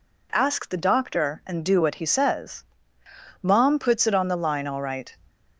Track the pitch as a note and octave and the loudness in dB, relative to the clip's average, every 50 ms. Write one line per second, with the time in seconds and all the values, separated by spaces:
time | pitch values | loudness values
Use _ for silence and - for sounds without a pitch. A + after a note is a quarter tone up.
0 | _ _ _ _ _ _ - G3 B3+ C#4+ C#4 - - _ F#3 F3 D3+ F#3 G#3+ C4 | _ _ _ _ _ _ 0 0 0 0 -2 -4 -6 _ -6 -2 2 2 2 2
1 | B3+ - - F3 D#3 C#3+ D3+ - _ - F3+ E3 D#3 F3 G3 F3+ D#3+ D3+ - - | 0 -2 -2 -2 -2 -2 -4 -8 _ -6 -6 -4 0 2 2 4 4 2 0 -4
2 | E3 - - C4 C#4 B3 C3+ F2 E2 F#2 - - _ _ _ _ _ _ _ _ | -4 -2 0 0 0 0 0 -2 -8 -12 -16 -18 _ _ _ _ _ _ _ _
3 | _ - - - - - - _ - F3+ G3 A3+ B3+ C#4+ D4+ C#4 - B3 A#3 - | _ -20 -20 -20 -20 -20 -18 _ 2 2 4 6 6 4 2 2 2 0 0 2
4 | - A3 G3 F#3+ F#3 F3+ F3+ F3 E3+ D#3 D3 C#3+ C#3+ C#3+ C#3 C#3 C#3 C3+ C3+ C3 | 2 0 2 0 0 0 -2 -2 0 -2 -2 -2 -4 -4 -4 -4 -4 -4 -6 -8
5 | C3 - - _ - _ _ _ _ _ _ | -8 -12 -20 _ -20 _ _ _ _ _ _